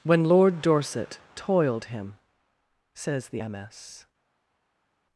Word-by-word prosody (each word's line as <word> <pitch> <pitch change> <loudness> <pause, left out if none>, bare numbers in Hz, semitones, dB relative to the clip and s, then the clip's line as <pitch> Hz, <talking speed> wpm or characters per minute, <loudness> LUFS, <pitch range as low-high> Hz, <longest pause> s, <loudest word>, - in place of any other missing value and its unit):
When 165 +1 +4
Lord 175 0 +4
Dorset 150 -5 -1 0.2
toiled 145 - -1
him 105 -3 -13 0.8
(says 135 -6 -7
the 115 - -9
M 110 -1 -9
S. 100 +2 -17
140 Hz, 105 wpm, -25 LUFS, 110-165 Hz, 0.8 s, When